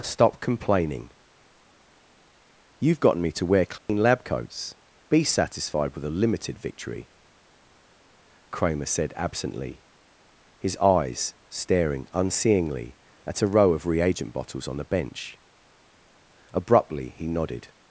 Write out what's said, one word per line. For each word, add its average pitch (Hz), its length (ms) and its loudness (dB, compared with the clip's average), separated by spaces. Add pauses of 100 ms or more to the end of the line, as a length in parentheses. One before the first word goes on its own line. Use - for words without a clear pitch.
"Stop - 360 2
complaining. 82 720 0 (1700)
You've 156 200 2
gotten 92 220 4
me 85 120 0
to - 120 -4
wear 90 200 4
clean - 320 -6
lab 120 260 2
coats. - 500 -8 (360)
Be 156 140 4
satisfied 73 720 -2
with 71 100 -8
a 76 40 -4
limited 90 480 0
victory," 58 520 -10 (1400)
Kramer 76 360 -2
said 78 280 -2
absently, 64 680 -8 (760)
his 92 180 -4
eyes 82 580 2 (140)
staring 78 640 0
unseeingly 85 840 0 (280)
at - 160 -6
a 113 60 2
row 101 260 6
of 76 120 -2
reagent 85 480 0
bottles 65 340 -8
on 65 100 -6
the 73 80 -6
bench. - 520 -6 (1160)
Abruptly 82 560 2
he - 180 -8
nodded. 80 440 -4 (180)